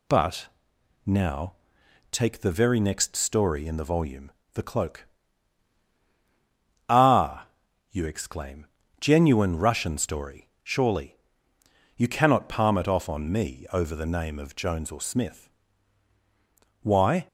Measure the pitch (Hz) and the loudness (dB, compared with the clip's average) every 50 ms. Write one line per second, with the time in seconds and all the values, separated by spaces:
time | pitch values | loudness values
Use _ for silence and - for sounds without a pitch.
0 | _ _ 143 107 78 87 - - - - _ _ _ _ _ _ _ _ _ _ | _ _ 2 2 2 0 -6 -10 -14 -16 _ _ _ _ _ _ _ _ _ _
1 | _ 101 98 101 95 82 69 69 82 92 - _ _ _ _ _ _ _ _ _ | _ 0 2 2 2 0 -2 -4 -8 -10 -12 _ _ _ _ _ _ _ _ _
2 | _ _ - - 117 117 - - - 101 82 98 117 120 123 113 104 101 95 - | _ _ -4 -2 -2 -2 -2 -2 -4 -4 0 2 2 2 2 2 2 0 0 -2
3 | - - - - - - - 113 104 90 78 71 76 80 80 80 78 76 85 85 | -4 -4 -4 -6 -6 -2 0 2 2 2 0 -2 -4 -6 -6 -6 -4 -4 -2 -2
4 | 82 71 65 67 69 73 _ _ _ _ _ - - - - 123 92 78 - - | -2 -4 -8 -14 -18 -20 _ _ _ _ _ -10 -10 -4 -4 -4 -4 -4 -8 -16
5 | - _ _ _ _ _ _ _ _ _ _ _ _ _ _ _ _ _ _ _ | -20 _ _ _ _ _ _ _ _ _ _ _ _ _ _ _ _ _ _ _
6 | _ _ _ _ _ _ _ _ _ _ _ _ _ _ _ _ _ - 120 123 | _ _ _ _ _ _ _ _ _ _ _ _ _ _ _ _ _ 4 6 8
7 | 131 135 127 104 80 69 - - - _ _ _ _ _ _ _ _ _ - 92 | 8 8 8 6 4 0 -6 -16 -20 _ _ _ _ _ _ _ _ _ -6 -4
8 | 82 78 71 - - - - 85 71 67 69 76 76 _ _ _ _ _ _ _ | -4 -4 -6 -10 -14 -10 -10 -12 -12 -12 -14 -18 -20 _ _ _ _ _ _ _
9 | - 139 147 165 170 156 123 107 101 92 85 80 92 117 117 - - 87 78 71 | 2 4 4 6 6 6 6 4 4 2 0 2 0 0 0 0 -4 -6 -4 -4
10 | - - 82 76 71 71 65 - _ _ _ _ _ - - 139 131 117 101 80 | -6 -6 -6 -8 -8 -10 -14 -20 _ _ _ _ _ -6 -2 0 2 2 0 -2
11 | 69 - _ _ _ _ _ _ _ _ _ _ _ _ _ _ _ _ _ - | -4 -8 _ _ _ _ _ _ _ _ _ _ _ _ _ _ _ _ _ -2
12 | 120 117 - - 156 156 131 101 - - - - 110 107 104 92 85 98 95 90 | -2 -2 0 2 4 4 4 2 0 -4 -4 0 2 2 2 0 0 0 0 0
13 | - - 78 76 76 78 92 113 104 71 64 65 78 - - 92 85 76 80 76 | -2 -4 -6 -6 -4 -4 -2 -2 -2 -4 -8 -12 -12 -4 -2 -2 -2 -2 -4 -6
14 | 80 80 85 87 82 80 76 73 73 69 - - - 90 85 80 78 - 78 71 | -6 -4 -4 -4 -4 -6 -8 -10 -14 -14 -12 -6 -6 -4 -4 -4 -6 -10 -10 -10
15 | - - - 123 117 78 - - - _ _ _ _ _ _ _ _ _ _ _ | -10 -6 -4 -4 -4 -4 -8 -16 -20 _ _ _ _ _ _ _ _ _ _ _
16 | _ _ _ _ _ _ _ _ _ _ _ _ _ _ _ _ _ 107 101 95 | _ _ _ _ _ _ _ _ _ _ _ _ _ _ _ _ _ 2 4 4
17 | 95 107 156 185 - _ | 4 4 2 0 -4 _